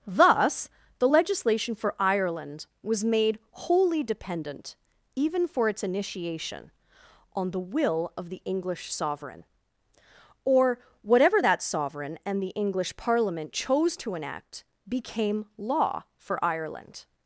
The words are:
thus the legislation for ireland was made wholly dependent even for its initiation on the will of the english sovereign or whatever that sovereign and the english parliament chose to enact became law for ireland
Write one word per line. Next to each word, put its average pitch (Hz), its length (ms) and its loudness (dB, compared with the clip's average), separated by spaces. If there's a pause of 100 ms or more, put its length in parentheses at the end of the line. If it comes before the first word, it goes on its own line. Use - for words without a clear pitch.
thus 220 640 4 (300)
the 247 80 2
legislation 269 680 2
for - 240 -4
ireland 170 680 -2 (160)
was 214 220 -2
made 220 340 2 (120)
wholly 339 520 2
dependent 170 720 -6 (440)
even 320 300 0
for 226 200 0
its 214 140 -4
initiation 180 880 -6 (640)
on 185 160 -2
the 185 80 -4
will 185 580 -2
of 180 120 -8
the 180 160 -10
english 185 480 -6
sovereign 147 500 -6 (1000)
or 262 340 6 (240)
whatever 277 400 6
that 190 220 4
sovereign 147 600 -4
and 196 180 -2
the 190 120 -6
english 190 440 -2
parliament 202 540 0
chose 311 460 0
to 208 160 -6
enact - 500 -10 (240)
became 214 600 -2 (100)
law 240 460 -2 (160)
for - 260 -4
ireland 160 640 -6 (180)